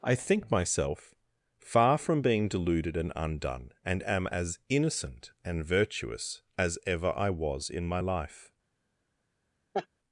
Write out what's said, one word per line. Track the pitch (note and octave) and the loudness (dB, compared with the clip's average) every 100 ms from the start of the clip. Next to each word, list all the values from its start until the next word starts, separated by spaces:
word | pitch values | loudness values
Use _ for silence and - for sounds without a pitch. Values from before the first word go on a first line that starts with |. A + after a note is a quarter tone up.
I | - | 2
think | B2 - G#3 - | 0 2 0 4
myself | G2 F2+ - C#2 - - _ _ _ _ _ | 2 2 0 0 -2 -10 _ _ _ _ _
far | - A#2 A#2+ D3+ | 2 6 6 4
from | - D#3 | 2 2
being | C3 A2 G#2 | 4 4 2
deluded | F#2+ F2 E2 D#2+ D#2+ | 0 2 2 0 -2
and | E2+ | -4
undone, | - D#2+ D2+ C#2+ B1+ B1 _ | -4 -4 -2 -4 -6 -12 _
and | - F#2 | -4 -4
am | - G2 F#2 | -2 -2 -2
as | F2+ F2 E2+ _ | -4 -4 -8 _
innocent | C#3 D#3 - C#2+ B1 - _ | 0 0 -2 -8 -12 -20 _
and | - E2+ | -6 -6
virtuous | D#2 F#2 G#2+ - A1+ A1 - - _ - | 0 2 2 -2 -8 -8 -10 -12 _ -2
as | F2+ E2+ - | -2 -2 -2
ever | E2+ F2+ - | 0 0 0
I | G2+ | -2
was | E2+ D#2 C#2 - | 0 -2 -4 -6
in | E2 | -4
my | F2 F2+ | -2 -2
life. | F#2 F2+ D2 - - _ _ _ _ _ _ _ _ _ _ _ _ G4 - _ _ | -2 -2 -4 -14 -20 _ _ _ _ _ _ _ _ _ _ _ _ -8 -8 _ _